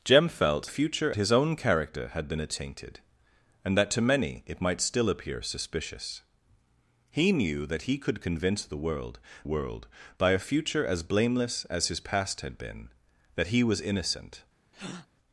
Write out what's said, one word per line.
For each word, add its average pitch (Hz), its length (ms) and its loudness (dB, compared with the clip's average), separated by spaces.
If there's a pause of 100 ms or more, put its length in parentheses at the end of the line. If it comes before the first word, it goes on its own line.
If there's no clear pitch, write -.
Jem 165 260 8
felt 76 400 0
future 151 500 -2
his 101 160 2
own 147 260 4
character 76 520 0
had 80 180 -4
been 78 140 -2
attainted; 69 600 -10 (640)
and 95 120 2
that 101 140 4
to 117 100 0
many 113 460 2
it 87 140 -8
might 90 200 0
still 117 280 2
appear 67 340 -4
suspicious. - 800 -8 (880)
He 185 220 4
knew 76 340 0
that 80 160 -4
he 139 160 0
could 123 240 -4
convince 92 420 0
the - 120 -8
world 71 420 -4 (240)
world, 67 440 -4 (320)
by 92 140 4
a 95 60 4
future 151 480 -2
as 87 160 -2
blameless 120 640 0
as 87 220 -2
his 85 120 -4
past - 420 -4
had 65 160 -8
been, 55 320 -12 (440)
that 85 140 0
he 120 160 4
was 104 160 4
innocent. - 640 -4 (880)